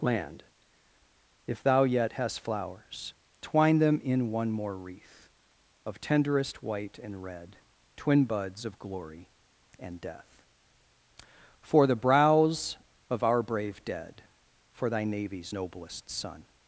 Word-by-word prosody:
Land, 120 -3 -2 1.0
if - - -6
thou 135 0 +5
yet 125 -4 +1
hast - - -3
flowers, - - -7 0.3
Twine 155 0 +5
them 150 -1 +4
in 130 -3 0
one 115 0 -1
more 105 -3 -5
wreath 90 0 -17 0.6
Of - - -10
tenderest 145 -2 +1
white 105 -2 -6
and 100 -2 -11
red 90 -2 -13 0.4
(Twin 145 -2 +4
buds 105 -1 -5
of 105 -3 -9
glory 90 -3 -12 0.5
and 90 -1 -13
death!), - - -14 1.2
For 150 -2 +6
the 130 -2 +3
brows 155 +6 +5 0.3
of - - -2
our 120 +1 +3
brave 105 -3 -5
dead, - - -9 0.5
For 125 - -2
thy 110 -2 -2
Navy's 100 -3 -6
noblest 95 -4 -9
son. - - -7
115 Hz, 125 wpm, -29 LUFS, 100-135 Hz, 1.2 s, For